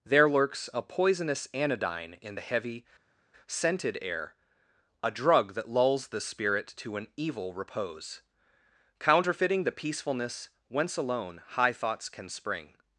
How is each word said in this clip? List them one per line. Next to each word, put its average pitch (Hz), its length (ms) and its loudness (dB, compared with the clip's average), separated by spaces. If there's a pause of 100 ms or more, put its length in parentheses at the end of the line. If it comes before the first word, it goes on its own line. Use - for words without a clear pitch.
There 147 260 8
lurks 139 440 2
a 120 80 0
poisonous 175 720 0
anodyne 95 680 -2
in 104 140 -10
the 101 80 -8
heavy, 117 440 -4 (640)
scented 165 540 0
air 82 340 -6 (640)
a 113 100 0
drug 117 420 2
that 110 160 -6
lulls 131 380 2
the 107 120 -6
spirit 104 580 -2
to 104 200 -8
an 104 180 -8
evil 117 380 -6
repose 90 720 -8 (760)
counterfeiting 180 680 4
the - 60 2
peacefulness 131 760 -6 (180)
whence 147 300 -2
alone 117 520 -4
high 123 240 2
thoughts 110 360 -4
can 98 180 -12
spring. 87 480 -6 (240)